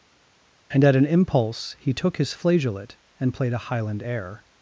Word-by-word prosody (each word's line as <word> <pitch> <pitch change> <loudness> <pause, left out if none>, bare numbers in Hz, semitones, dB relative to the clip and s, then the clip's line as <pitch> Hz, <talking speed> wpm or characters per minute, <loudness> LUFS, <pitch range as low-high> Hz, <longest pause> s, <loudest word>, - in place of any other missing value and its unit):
and 135 +1 +5
at 140 -2 +7
an 135 +2 +6
impulse 145 -9 +1
he 135 -2 -1
took 180 +6 -2
his 145 -5 -1
flageolet 130 - -1 0.2
and 130 -2 0
played 125 -3 -2
a 120 - -6
Highland 105 -4 -4
air. 120 -6 -8
130 Hz, 170 wpm, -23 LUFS, 115-145 Hz, 0.2 s, at